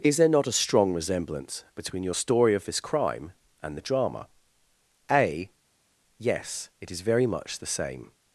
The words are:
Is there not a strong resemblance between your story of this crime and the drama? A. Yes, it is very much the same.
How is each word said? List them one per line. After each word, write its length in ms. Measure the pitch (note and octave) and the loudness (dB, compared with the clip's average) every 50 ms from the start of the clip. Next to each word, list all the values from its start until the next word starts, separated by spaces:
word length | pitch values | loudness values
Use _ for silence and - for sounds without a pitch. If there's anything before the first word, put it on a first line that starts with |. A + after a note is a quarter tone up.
| - | 4
Is 140 | D3 C#3+ | 4 6
there 100 | D#3+ E3 | 6 6
not 200 | D#3+ D#3 C#3+ C#3 | 6 6 4 2
a 40 | B2 | 2
strong 420 | G#2+ - - - - A2+ G2+ F#2+ F2+ | 0 -2 0 4 4 4 4 4 2
resemblance 680 | E2+ D#2+ F2 F#2+ F2+ E2 D2+ D#2 C#2+ C2+ - - - - _ _ | -2 -2 -2 -2 -2 -2 -4 -6 -8 -8 -10 -14 -14 -16 _ _
between 260 | - E2+ - - F#2 | -12 -10 -8 -6 -4
your 140 | F#2 F#2 | -4 -4
story 420 | F2 - - - B2 A#2 A#2+ A2+ G#2 | -4 -4 0 2 4 4 6 4 4
of 120 | G2 - | 2 -2
this 140 | - - - | -4 -8 -6
crime 520 | - - - D3+ B2+ D#2+ A1+ A#1+ C#2+ F2 - _ _ _ _ _ | -6 -4 -2 -2 0 -2 -4 -6 -10 -16 -18 _ _ _ _ _
and 160 | - D2+ D2 | -12 -10 -10
the 60 | D2 | -10
drama? 460 | - - C3+ C3 B2 F#2 A#1 A1+ - _ _ _ _ _ _ _ _ _ _ _ _ _ _ _ _ - | -4 -2 -2 0 0 -2 -4 -8 -14 _ _ _ _ _ _ _ _ _ _ _ _ _ _ _ _ 2
A. 400 | C#3 C#3+ B2 F2 D2 D#2+ F2+ - _ _ _ _ _ _ _ _ _ _ _ _ _ | 4 4 4 2 0 -6 -8 -10 _ _ _ _ _ _ _ _ _ _ _ _ _
Yes, 520 | _ A2 A#2 F#2 C#2 - - - - - - _ _ | _ -4 -2 -2 -2 -6 -10 -12 -12 -12 -14 _ _
it 100 | F2 - | -14 -12
is 80 | F#2 E2+ | -12 -6
very 260 | F2+ A2 A2+ A#2+ B2+ | -2 0 2 2 2
much 340 | A#2 F#2 D#2 - - - - | 0 0 -4 -6 -10 -12 -12
the 60 | - | -8
same. 460 | - - - D#2+ C2+ C2 B1+ A#1 - _ _ _ _ | -8 -6 -6 -6 -6 -8 -12 -16 -18 _ _ _ _